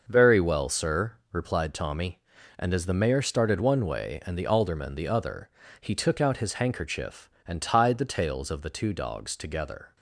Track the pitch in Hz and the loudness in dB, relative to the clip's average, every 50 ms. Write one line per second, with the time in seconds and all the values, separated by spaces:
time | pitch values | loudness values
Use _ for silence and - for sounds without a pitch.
0 | _ - 107 123 123 120 117 98 87 82 78 73 69 - - - - 80 76 85 | _ 2 6 8 8 8 8 6 6 4 2 0 0 -2 -2 -2 -2 0 0 0
1 | 104 117 - _ _ _ - 85 82 - 95 85 80 78 - - 87 76 73 80 | -2 -2 -6 _ _ _ -6 -6 -4 -2 -2 0 0 -2 -4 -4 -4 -4 -2 -4
2 | 87 92 - _ _ _ _ - - - - - - 90 90 90 85 90 90 92 | -4 -6 -8 _ _ _ _ -20 -20 -20 -12 -6 -2 0 0 0 0 0 0 2
3 | 104 117 127 143 131 - - 123 117 107 104 90 110 131 139 135 110 82 69 55 | 2 2 2 2 0 0 0 2 2 2 2 2 2 2 2 2 0 -2 -2 -4
4 | 52 53 69 - - 95 87 87 92 - 110 110 104 87 82 76 69 69 69 76 | -4 -6 -8 -8 -8 -6 -4 -4 0 2 2 2 2 0 -2 -4 -6 -6 -6 -6
5 | 85 73 110 113 - 65 - - - _ _ _ - - - - - - 107 - | -2 0 -2 -2 -2 -4 -10 -10 -14 _ _ _ -20 -20 -20 -12 -6 -6 -4 0
6 | - 170 160 - 147 139 127 - 113 98 - - 123 127 117 - 82 - - - | 0 0 2 2 2 0 2 0 -4 -6 -2 0 0 -2 0 -4 -6 -6 -6 -6
7 | 64 50 - - - _ _ _ _ - 87 80 - - - 117 117 120 123 117 | -6 -8 -10 -14 -20 _ _ _ _ -8 -6 -6 -2 4 6 6 6 6 4 2
8 | 110 - - - 87 76 67 65 69 - 80 73 73 80 - - 110 107 92 73 | -2 -4 0 -2 0 0 -2 -4 -4 -6 -6 -6 -6 -8 -6 -4 -4 -2 -2 -4
9 | 67 58 55 53 55 - - - - 80 78 80 76 73 - - - - _ _ | -6 -6 -6 -8 -8 -10 -10 -8 -8 -6 -4 -4 -4 -6 -8 -14 -14 -20 _ _